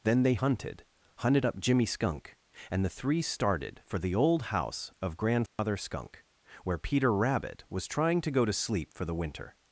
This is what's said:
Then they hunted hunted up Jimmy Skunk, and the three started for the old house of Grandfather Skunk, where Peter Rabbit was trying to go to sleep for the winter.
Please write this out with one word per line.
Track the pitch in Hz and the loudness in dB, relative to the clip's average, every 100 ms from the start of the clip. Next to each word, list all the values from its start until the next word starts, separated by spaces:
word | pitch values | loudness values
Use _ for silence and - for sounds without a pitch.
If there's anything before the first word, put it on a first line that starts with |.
Then | 107 123 | 4 4
they | 127 | 4
hunted | 120 135 123 - - - _ _ - | 4 2 0 -4 -10 -20 _ _ -2
hunted | 120 139 | 2 4
up | - 98 | 2 -2
Jimmy | 123 127 | 2 4
Skunk, | 113 - 104 76 - - _ - - | 2 0 -2 -4 -10 -20 _ -20 -4
and | 92 92 | 0 0
the | - | -2
three | 131 165 | -2 0
started | 160 - 107 87 50 - | -2 0 0 0 -4 -14
for | - 95 | -6 -2
the | 90 | 0
old | 95 151 165 120 | 2 2 2 0
house | 98 58 - - _ | -2 -2 -6 -12 _
of | 92 80 | -6 -2
Grandfather | 110 120 113 - 107 101 | 0 0 0 -2 -2 -2
Skunk, | - - - - _ _ _ - | -4 -8 -10 -18 _ _ _ -8
where | 92 87 | -4 -2
Peter | - 143 123 | 0 2 2
Rabbit | 98 120 131 - - - | 2 2 0 -4 -12 -8
was | 98 - | -8 -4
trying | - 160 175 | -2 0 0
to | 156 | 0
go | 135 113 | 2 2
to | |
sleep | 101 - 101 76 | 0 0 -2 -4
for | - | -6
the | 85 85 | -4 -2
winter. | 80 - - _ _ | -4 -6 -16 _ _